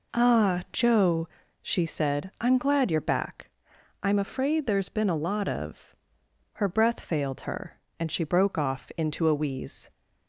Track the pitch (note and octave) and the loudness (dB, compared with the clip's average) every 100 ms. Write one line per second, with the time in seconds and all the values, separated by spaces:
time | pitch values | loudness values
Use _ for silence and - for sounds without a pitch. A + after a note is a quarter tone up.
0 | _ A#3+ B3 A#3 G#3 F3+ - - A#3+ A3+ | _ 2 4 4 4 0 -4 0 4 4
1 | F#3 E3 E3 _ _ _ - - E3 - | 4 2 -4 _ _ _ -4 -2 -2 0
2 | D3 C#3+ F3+ _ B3 B3+ C#4 C#4+ A#3 D#3 | 0 0 -4 _ 0 2 2 2 2 0
3 | D#3 C3 - - - _ _ - _ _ | 0 -2 -4 -12 -20 _ _ -20 _ _
4 | G3 G3+ G3+ - C4+ D#4+ C4 G3+ F#3+ - | 0 0 0 -2 0 0 0 0 -2 -2
5 | G#3 D#3+ E3 G#3 F3+ C3 D2+ - - _ | 0 0 -2 -2 -2 -4 -6 -10 -20 _
6 | _ _ _ _ _ - G3+ A3 A3+ A#3 | _ _ _ _ _ -4 -2 2 0 0
7 | - D3+ C#3 C3+ - - - _ _ _ | -4 -2 -2 -4 -6 -8 -10 _ _ _
8 | D#3+ - D#3+ F3 G3 - C#3 C3+ - - | -6 -4 0 2 2 0 -2 -4 -8 -4
9 | D#3 - D#3+ D3 D3 C3+ C#3+ - - _ | -4 0 0 2 -2 -4 -8 -10 -14 _
10 | _ _ | _ _